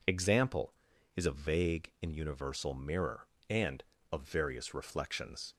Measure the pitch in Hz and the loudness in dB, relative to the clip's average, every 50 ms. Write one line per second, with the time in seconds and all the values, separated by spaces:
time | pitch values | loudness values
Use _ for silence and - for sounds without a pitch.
0 | _ - 92 90 90 98 104 120 131 131 - 78 - - _ _ _ _ _ _ | _ 2 2 4 6 6 6 6 6 4 2 -2 -4 -4 _ _ _ _ _ _
1 | _ _ _ - 87 85 69 71 71 76 78 85 87 85 82 82 - - _ _ | _ _ _ 0 0 0 0 0 0 2 4 4 4 4 2 0 -4 -10 _ _
2 | - 85 76 78 78 76 71 69 69 69 69 - - 73 69 65 67 71 80 92 | -6 -4 -4 -2 -4 -4 -4 -4 -4 -4 -4 -2 -4 -4 -4 -4 -4 -2 0 0
3 | 87 - - - - _ _ _ _ - 107 113 104 78 67 65 - _ _ _ | 0 0 -2 -6 -12 _ _ _ _ -2 0 0 0 0 -2 -6 -12 _ _ _
4 | _ _ - 78 69 - - 80 76 71 64 62 - - - 67 - - - 78 | _ _ -6 -6 -6 -2 0 0 0 0 -2 -6 -8 -8 -8 -8 -8 -4 -4 -4
5 | 67 - - - 62 53 50 - - - - | -4 -2 -4 -6 -6 -8 -10 -12 -12 -12 -12